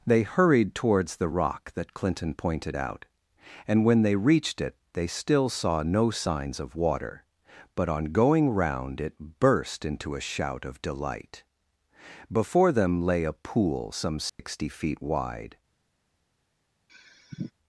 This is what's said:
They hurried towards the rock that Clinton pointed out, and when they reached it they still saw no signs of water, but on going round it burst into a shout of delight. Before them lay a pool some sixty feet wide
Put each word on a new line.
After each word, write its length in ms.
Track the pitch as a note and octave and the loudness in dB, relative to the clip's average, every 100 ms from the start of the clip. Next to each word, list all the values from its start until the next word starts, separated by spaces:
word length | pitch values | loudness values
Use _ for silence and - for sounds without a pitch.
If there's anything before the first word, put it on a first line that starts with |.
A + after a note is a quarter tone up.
They 180 | - A2+ | 4 2
hurried 500 | G#2+ - F3+ C3 G2 | 2 2 4 6 4
towards 440 | - A#2+ G2 F2 - | 0 2 2 2 -4
the 120 | F2 | -2
rock 460 | E2+ D2 - - | 0 -2 -4 -10
that 200 | - E2+ | -10 -10
Clinton 400 | - G2 E2 E2 | -4 -4 -2 -4
pointed 440 | C#2 F#2 D#2 D#2+ | -4 -4 -4 -4
out, 300 | D2 B1+ G1+ - _ _ _ - - - | -6 -6 -8 -16 _ _ _ -20 -16 0
and 180 | G#2+ | 4
when 180 | A2 A#2 | 6 6
they 120 | G#2+ | 4
reached 460 | G2+ A2+ D#3+ - - | 4 4 2 2 -6
it 140 | C2+ _ _ | -6 _ _
they 140 | - E2+ | -4 -4
still 420 | - - D3 C3 | -4 2 2 2
saw 340 | - F#2+ E2 | 0 0 0
no 280 | D#2+ G2 A#2 | 2 2 2
signs 480 | G#2 F#2 D2+ C#2 C2 | 0 -2 -2 -4 -8
of 160 | C#2 | -10
water, 500 | D#2+ E2 C2+ A#1+ - _ _ _ - - | 0 0 0 -6 -14 _ _ _ -20 -10
but 140 | - E2+ | -4 -2
on 160 | D#2 | -2
going 460 | D#2 E2 B2+ D#3+ D3 | 0 4 4 4 2
round 500 | G2 E2 C2 C2 C2+ | 2 0 -2 -6 -6
it 380 | D2+ _ D#2 _ | -8 _ -20 _
burst 460 | C3 G2+ - - | 4 4 -2 -8
into 300 | D#2 D2 D#2 | -6 -6 -6
a 60 | C#2 | -8
shout 440 | - - D2 B1+ | -8 -6 -6 -6
of 160 | C2+ C2+ | -10 -8
delight. 640 | F2 C#2 C#2+ A1 - - _ _ _ _ _ _ - - - | -8 -6 -6 -8 -12 -20 _ _ _ _ _ _ -20 -20 -2
Before 400 | - G2+ F3+ F#3 | -2 2 4 4
them 300 | A#2+ F#2 F2 | 4 2 2
lay 220 | F2 F2 | 2 0
a 100 | D#2 | -2
pool 580 | - - A#2 F#2 C2 G#1+ | -6 -4 0 2 0 -6
some 300 | - E2+ D#2 | -6 -6 -4
sixty 500 | - - - - D2+ | -6 -10 -14 -8 -8
feet 320 | - D#2+ C2+ | -4 -4 -4
wide 560 | C#2+ D2+ B1 A1+ A1+ - _ _ _ _ _ _ _ _ _ _ _ _ _ - - _ _ - - _ | -4 -4 -4 -10 -14 -18 _ _ _ _ _ _ _ _ _ _ _ _ _ -20 -20 _ _ -12 -12 _